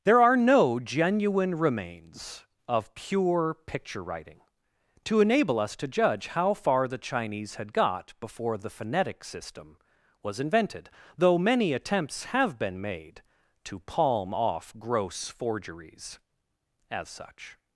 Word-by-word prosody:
There 220 +5 +8
are 240 +2 +9
no 245 - +6
genuine 185 - +1
remains 95 - -4 0.2
of 115 -2 -2
pure 175 -4 0
picture - - -8
writing, - - -11 0.6
to 220 0 +2
enable 225 - +4
us 105 0 -3
to 145 - -6
judge 220 - +1
how 185 +5 +1
far 130 -10 +2
the 130 +1 -7
Chinese 105 -5 -6
had 105 -2 -10
got - - 0
before 115 -1 -5
the 110 +1 -11
phonetic - - -3
system 75 0 -13 0.5
was 105 +4 -7
invented, 195 +9 0 0.3
though 180 0 +6
many 215 0 +3
attempts 155 - -2
have 250 - +1
been 95 -4 -5
made 95 -6 -9 0.4
to - - -10
palm - - 0
off - - -2
gross 110 -6 -3
forgeries 90 -9 -8 0.7
as - - -7
such. - - -15
135 Hz, 130 wpm, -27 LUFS, -, 0.7 s, are